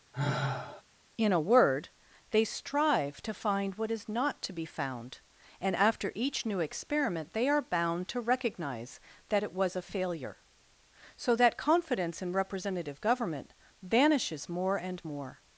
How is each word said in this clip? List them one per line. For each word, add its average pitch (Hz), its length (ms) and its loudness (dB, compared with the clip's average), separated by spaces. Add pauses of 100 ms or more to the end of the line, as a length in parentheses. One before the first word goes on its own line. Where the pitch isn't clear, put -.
(1160)
In 214 140 2
a 170 80 4
word, 160 480 4 (440)
they 220 120 4
strive 254 800 0
to 220 100 -6
find 196 440 -2
what 220 140 -4
is 226 180 -4
not 247 340 -2
to - 100 -8
be 165 140 -6
found, 127 540 -6 (400)
and 190 140 0
after 208 400 2
each 262 300 -4
new 208 160 -2
experiment 175 720 -2
they 233 160 0
are 285 140 4
bound 170 480 0
to 247 100 -4
recognize 175 800 -2 (300)
that 202 120 4
it 202 120 -6
was 185 220 0
a 180 60 -2
failure; 170 560 -4 (760)
so - 200 0
that 240 200 4
confidence 240 680 2
in 180 120 -4
Representative 185 680 -2
Government 214 540 -2 (280)
vanishes 233 680 2
more 185 260 0
and 180 280 -4
more. 143 380 -8 (160)